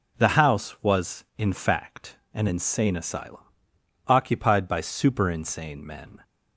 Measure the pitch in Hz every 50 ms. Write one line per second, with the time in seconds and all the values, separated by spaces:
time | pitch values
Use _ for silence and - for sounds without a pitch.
0 | _ _ _ - 120 104 - 156 151 139 113 101 - - - _ - 104 98 95
1 | 87 - - - _ _ _ - 110 101 92 - - - 87 76 - - _ -
2 | - - - _ _ _ _ 107 107 101 92 87 - - - - 110 104 90 85
3 | - - - - - - - - _ _ _ _ _ _ _ _ _ _ _ _
4 | _ - 131 127 - - 117 - - 120 104 101 92 92 90 82 78 - - -
5 | - 139 131 - 98 90 85 80 80 - - - 80 78 73 71 73 76 78 69
6 | 69 - - - _ _ _ _ _ _ _